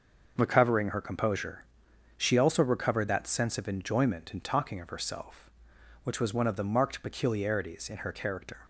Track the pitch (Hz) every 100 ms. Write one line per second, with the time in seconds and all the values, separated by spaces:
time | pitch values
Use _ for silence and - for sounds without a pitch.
0 | _ - - - 117 135 120 110 104 101
1 | - 92 113 98 82 - - _ _ _
2 | - - - 123 143 - 131 120 - 113
3 | 104 98 - - 117 - 104 98 - 113
4 | 135 85 - 95 - 135 - 95 85 82
5 | - - - - - - - - - -
6 | - - 113 113 117 101 101 113 135 -
7 | - - 131 107 101 107 85 85 - 104
8 | 95 - 104 92 - -